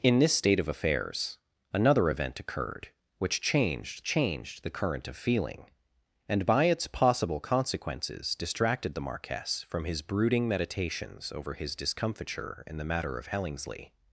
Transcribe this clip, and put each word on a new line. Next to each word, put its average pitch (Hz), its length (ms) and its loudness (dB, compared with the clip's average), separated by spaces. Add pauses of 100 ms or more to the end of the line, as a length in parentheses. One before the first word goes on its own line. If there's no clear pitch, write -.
In 123 140 8
this 151 160 6
state 101 260 6
of 78 80 0
affairs, 69 680 -2 (360)
another 110 360 4
event 67 320 -2
occurred - 480 -6 (300)
which - 240 -2
changed 82 640 0
changed - 600 -2
the 85 60 -4
current 76 360 -2
of 65 80 -10
feeling, 95 520 -2 (600)
and 101 180 0
by 123 200 6
its 170 240 2
possible 107 500 4
consequences - 960 -2
distracted 113 580 -2
the 78 80 -4
Marquess - 640 -6
from 82 200 -2
his 82 160 -2
brooding 117 480 2
meditations - 800 -2
over 76 220 -6
his 73 240 -6
discomfiture - 920 -6
in 80 100 -8
the 76 60 -4
matter 78 340 -2
of 60 100 -8
Hellingsley. 73 680 -6 (200)